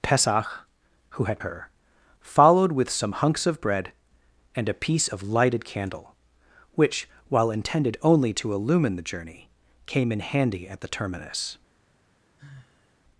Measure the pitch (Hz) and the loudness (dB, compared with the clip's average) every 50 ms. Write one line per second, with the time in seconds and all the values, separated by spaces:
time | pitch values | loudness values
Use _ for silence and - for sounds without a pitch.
0 | - - 139 131 - 113 104 110 110 - - - - _ _ _ _ _ _ _ | 2 2 2 2 2 2 2 0 -2 -2 -12 -14 -18 _ _ _ _ _ _ _
1 | _ _ - - 117 104 107 - - 90 85 85 - - _ _ _ _ _ _ | _ _ -6 -4 -4 -4 -4 -6 -8 -10 -10 -10 -16 -18 _ _ _ _ _ _
2 | _ _ _ _ _ - - - 143 160 175 185 190 180 156 131 123 - - - | _ _ _ _ _ 0 6 8 8 8 8 6 4 2 2 0 0 0 -2 -4
3 | 117 104 98 - - 151 156 - - 180 160 - - 107 101 95 92 - _ _ | -4 -4 -2 0 0 0 0 0 -2 -2 -4 -2 -2 -2 -2 -2 -4 -8 _ _
4 | _ _ _ _ _ _ _ _ _ _ _ 127 113 107 101 - - - 160 160 | _ _ _ _ _ _ _ _ _ _ _ -4 -4 -4 -4 -4 -2 -2 0 0
5 | - - 110 95 98 101 110 117 123 127 120 110 - - - 104 98 98 98 90 | 0 -2 -4 -8 -6 -2 2 4 4 4 2 -2 -6 -8 -8 -6 -6 -6 -8 -12
6 | - - _ _ _ _ _ _ _ _ _ - - _ _ - 151 143 - - | -16 -20 _ _ _ _ _ _ _ _ _ -20 -20 _ _ 2 2 2 2 -6
7 | - - - - _ _ 135 117 113 113 107 110 107 - - 160 143 120 110 - | -10 -10 -20 -20 _ _ 2 2 2 2 0 -4 -4 -2 -2 0 0 0 -2 2
8 | - 156 165 156 127 113 98 - - 110 101 98 104 120 165 180 151 113 92 87 | 4 4 6 6 4 2 -2 -2 -4 -4 -4 -2 0 0 2 2 2 0 -2 -4
9 | 82 - - 87 82 82 - - - _ _ _ _ _ _ _ - - - 143 | -8 -8 -10 -10 -12 -14 -18 -20 -20 _ _ _ _ _ _ _ -16 -4 -2 0
10 | 127 117 110 104 92 - - 143 135 120 98 90 90 95 95 - - - - - | 0 0 -2 -4 -4 -2 0 0 0 0 -2 -4 -10 -14 -14 -14 -10 -10 -6 -6
11 | 110 98 90 78 76 71 - - - - - - _ _ _ _ _ _ _ _ | -6 -6 -6 -10 -12 -10 -8 -8 -8 -8 -12 -16 _ _ _ _ _ _ _ _
12 | _ _ _ _ _ _ _ _ 143 143 139 135 - _ _ _ _ _ _ _ | _ _ _ _ _ _ _ _ -20 -20 -20 -20 -20 _ _ _ _ _ _ _
13 | _ _ _ | _ _ _